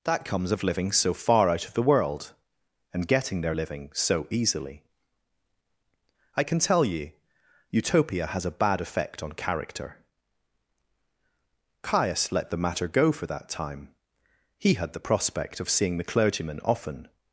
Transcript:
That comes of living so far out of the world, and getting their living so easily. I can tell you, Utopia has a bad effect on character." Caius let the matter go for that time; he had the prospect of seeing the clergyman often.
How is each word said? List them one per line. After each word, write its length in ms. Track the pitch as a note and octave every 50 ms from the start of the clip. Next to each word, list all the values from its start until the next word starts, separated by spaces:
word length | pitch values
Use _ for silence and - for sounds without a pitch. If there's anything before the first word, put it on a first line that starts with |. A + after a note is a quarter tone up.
| _
That 220 | - E3 - -
comes 260 | - - F2+ F#2 F2
of 120 | G#2 F#2+ -
living 280 | F#2 E2+ F2+ F2+ G2
so 220 | G2+ - - F#2 E2+
far 360 | - - - A#2 A2+ G2+ F2+
out 160 | E2+ F2 -
of 80 | - -
the 100 | A#2 A#2+
world, 500 | C3+ D3 B2 F2+ D2 D2 D2 - - - _ _ _ _ _ _ _ _ _ _ _ -
and 140 | F2+ F2
getting 340 | E2 B2+ C3 C3 - G2 F2+
their 140 | D#2+ E2
living 380 | D#2+ D#2+ D#2+ - D2 C#2+ C#2+ C#2+
so 340 | - - - - F#2+ E2 - -
easily. 540 | A2 A#2 A#2 G#2+ - D2+ C#2+ C2+ C#2+ D2+ _ _ _ _ _ _ _ _ _ _ _ _ _ _ _ _ _ _ _ _ _ _ _ _ _ _ _ _ _ _ _
I 60 | D3
can 160 | C#3+ - E3+ E3
tell 260 | - - F#3+ F3 D3
you, 280 | G#2 E2+ D#2 D2 D#2+ _ _ _ _ _ _ _ _ _ _ _ _
Utopia 560 | - A2+ - - - E3 D3+ - - F2 D#2+
has 180 | D#2+ - F#2+ E2+
a 40 | F2
bad 300 | D#2+ _ A2 G#2 G2 F2+
effect 420 | F2 - - - - - - -
on 100 | D#2+ D2+
character." 640 | D2 - - - F2 D#2 - - - - - C2 - _ _ _ _ _ _ _ _ _ _ _ _ _ _ _ _ _ _ _ _ _ _ _ _ _ _ _ _ _ _ _ _ _ _ _ _ _
Caius 500 | - - - F#3+ C3 F#2+ E2 - - -
let 180 | G2+ E2+ - -
the 60 | -
matter 320 | E2 F2 F2 E2+ - F#2 E2
go 240 | - C3 D3 D#3+
for 140 | D3 - F2+
that 220 | D#2 D#2 D2 - -
time; 460 | - - D#2+ D2 C#2 C#2+ D2 D2 _ _ _ _ _ _ _ _ _ _ _ _ _
he 180 | _ - G3+ D#3+
had 180 | G2 E2+ D#2
the 80 | - -
prospect 600 | - - A2 G2 - - - D#2 D2+ - - -
of 80 | F2+ -
seeing 280 | - - G#2 F2+ F2
the 80 | E2+ E2+
clergyman 560 | - - A#2+ A2 G#2 - - E2 D#2+ D2+ -
often. 480 | - - A#2+ - - - C#2+ B1+ - - _ _ _ _